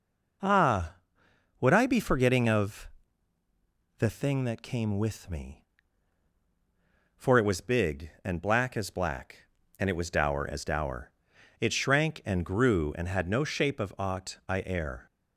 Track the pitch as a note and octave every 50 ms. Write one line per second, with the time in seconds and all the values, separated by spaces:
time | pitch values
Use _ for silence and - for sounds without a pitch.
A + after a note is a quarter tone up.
0 | _ _ _ _ _ _ _ _ - F#3+ G3+ G3 E3+ C3+ A2 F#2+ E2+ D#2 - _
1 | _ _ _ _ _ _ _ _ _ _ _ _ A#2 B2+ E3 G#3+ B3+ B3+ C4 A3+
2 | - - E3+ C3+ B2+ B2 B2+ B2+ A#2+ A2+ A2 G#2+ G2+ G2+ - - - - - -
3 | _ _ _ _ _ _ _ _ _ _ _ _ _ _ _ _ _ _ _ _
4 | A#2+ G#2+ - - - C#3+ C#3 C3+ C3 A#2+ A2+ - - - - A#2+ A2 G#2+ G2+ G2
5 | A2 A2 - - - - F2+ D2 C2 C2 C#2 _ _ _ _ _ _ _ _ _
6 | _ _ _ _ _ _ _ _ _ _ _ _ _ _ _ _ _ _ _ _
7 | _ _ _ _ - C3+ B2+ B2 G#2 G#2 F#2+ F2 - - B2 B2 G2+ D#2+ D2 C#2+
8 | F2 D#2+ - - _ G#2 F2 E2 F2+ G2+ G#2+ A#2+ B2+ B2+ - A#2+ G2 - _ F#2
9 | F2+ E2 C#2 C2 - _ - - _ _ _ _ _ _ _ - G2+ F#2+ F2+ E2
10 | F2 E2 - E2+ D2+ C#2+ C#2+ C#2+ C#2+ - C2+ D#2 - - D#2 D2+ D#2 C2+ B1+ A#1+
11 | - _ _ _ _ _ _ - - - _ _ A#2 A2 - - - C3+ C3+ D3
12 | D#3 D#3+ D#3 - - G#2+ F#2+ F2+ E2+ - F#2 G#2+ B2+ B2+ G#2+ F2 D2+ D2 - -
13 | F2 F2 F#2+ F#2+ E2 F2 G#2 B2+ D3+ - - - D#3 C#3+ C#3 - G#2+ F#2 - -
14 | G2 F#2+ F#2+ F#2 - - - - _ - F#2+ F#2+ - - F#2 F2 D#2 C#2+ B1 A#1+
15 | - _ _ _ _ _ _